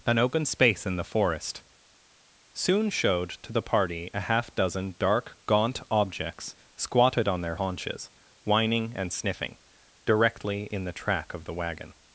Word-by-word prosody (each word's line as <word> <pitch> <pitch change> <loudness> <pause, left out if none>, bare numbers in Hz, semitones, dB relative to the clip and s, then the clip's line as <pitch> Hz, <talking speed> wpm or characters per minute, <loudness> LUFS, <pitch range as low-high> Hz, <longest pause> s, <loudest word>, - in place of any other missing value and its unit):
An 120 -1 +3
open 125 +7 +3
space 120 -9 +4
in 95 -2 -1
the 85 - -2
forest - - -1 0.9
soon 210 +4 +2
showed 90 - +1
to - - -11
the - - +2
party 85 -2 0
a 105 - -1
half 115 +3 0
dozen 95 0 -1
dark, 105 +5 +1
gaunt 110 +4 +2
objects 105 -5 -1 0.2
squatted 125 -3 +3
on 90 -2 0
their 85 -1 -4
haunches, 90 -1 -5 0.3
whining 110 +2 +2
and 95 -5 -4
sniffing, - - -3 0.5
directly 110 -2 +2
in 100 -2 -5
the 90 - -5
track 90 -3 -3
of 80 -2 -9
the 85 - -8
wagon. 85 -2 -6
100 Hz, 155 wpm, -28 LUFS, 90-115 Hz, 0.9 s, space